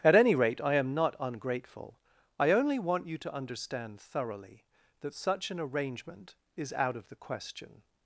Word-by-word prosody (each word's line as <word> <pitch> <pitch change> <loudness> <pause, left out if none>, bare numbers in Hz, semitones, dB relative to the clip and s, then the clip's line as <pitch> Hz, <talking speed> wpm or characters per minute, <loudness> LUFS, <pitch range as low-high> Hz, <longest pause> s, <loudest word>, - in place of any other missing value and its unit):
"At 155 0 +10
any 225 +2 +10
rate 125 -3 +3
I 140 0 +2
am 135 -2 +3
not 160 +1 +2
ungrateful. 125 -1 -6 0.4
I - - +6
only 270 +6 +4
want 180 -4 0
you 160 -1 -6
to - - -8
understand 125 -5 -7
thoroughly 100 -6 -7 0.4
that 145 - -7
such 190 +1 -1
an 180 - -6
arrangement 140 -5 -6 0.2
is 150 -4 -6
out 125 -2 +1
of 115 - -12
the - - -15
question. - - -10
140 Hz, 170 wpm, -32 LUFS, 125-165 Hz, 0.4 s, At